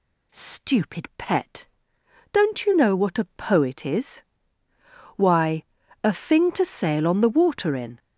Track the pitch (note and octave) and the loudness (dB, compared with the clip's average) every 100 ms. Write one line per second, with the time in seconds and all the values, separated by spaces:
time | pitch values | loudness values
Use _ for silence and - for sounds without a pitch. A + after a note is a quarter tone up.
0 | _ _ _ - - - - B3 - - | _ _ _ -16 -10 -10 -2 0 0 -10
1 | - - - D#3+ - - - _ _ _ | -14 -16 -4 -4 -4 -18 -18 _ _ _
2 | _ _ _ G4+ G#4 G#4 G#4 F#4 A3+ F#3+ | _ _ _ 0 0 0 0 4 4 2
3 | G3 - G3 - - F#3+ C3 - C#3 E3 | -2 -2 -6 -10 0 2 2 -4 -4 -4
4 | C4 - _ _ _ _ _ _ _ - | -6 -16 _ _ _ _ _ _ _ -20
5 | - - F#3+ E3+ D#3+ D#3+ _ _ _ _ | -20 0 2 4 2 -4 _ _ _ _
6 | G#3+ F#3 - D#4+ F4 - F#4 - E3+ D3+ | -2 -2 0 2 2 0 -4 -2 -2 0
7 | D#3+ F#3 A3+ C4+ F4 - F3 C3+ A#2+ A#2+ | 0 2 2 4 0 0 -4 -4 -8 -16
8 | _ | _